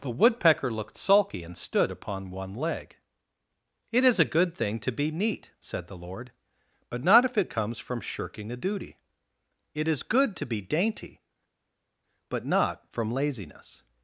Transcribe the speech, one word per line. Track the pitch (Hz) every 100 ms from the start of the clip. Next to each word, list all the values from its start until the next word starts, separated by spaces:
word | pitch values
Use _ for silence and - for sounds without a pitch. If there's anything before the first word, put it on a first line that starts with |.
The | 131
Woodpecker | 120 220 226 165 151 127
looked | 110 107 -
sulky | - 202 190 90
and | 82 87
stood | - 214 131
upon | 92 - 98 95
one | 92 98
leg. | 104 160 104 78 - _ _ _ _ _ _ _ _ _
"It | 233
is | 254 175
a | 139
good | 160 180
thing | - 104 110
to | -
be | 113 151
neat," | 160 220 - - _
said | - 95 82
the | 92
Lord, | 87 95 123 _ _ _ _ _ _
"but | 120
not | 147 220
if | 247
it | - 180
comes | - 107 117
from | - 123
shirking | - - 90 - 104
a | 123
duty. | 185 208 82 - _ _ _ _ _ _ _
It | 151 156
is | 151
good | - 226 277 185
to |
be | 127 107
dainty, | 95 156 220 214 - - _ _ _ _ _ _ _ _ _ _ _
but | 120 123
not | 185 110 - _
from | - 110
laziness. | 123 147 120 80 - - - _ _